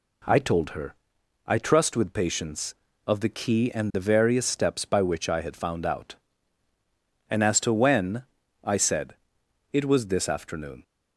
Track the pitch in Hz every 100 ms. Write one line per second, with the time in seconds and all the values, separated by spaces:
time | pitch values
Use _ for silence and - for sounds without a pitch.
0 | _ _ - 123 - 90 76 - 69 -
1 | _ _ _ _ - 110 - 156 160 120
2 | 95 - 85 - 80 78 - - _ _
3 | - 104 107 - - 113 120 113 107 98
4 | 95 107 113 123 - - 90 - - 104
5 | 92 82 - 82 80 - 85 85 82 67
6 | - - _ _ _ _ _ _ _ _
7 | _ _ _ 110 107 104 - 110 131 131
8 | 92 117 - _ _ _ 107 101 - 82
9 | 67 - _ _ _ _ _ 143 139 139
10 | 101 92 - 76 - 80 73 65 _ _
11 | _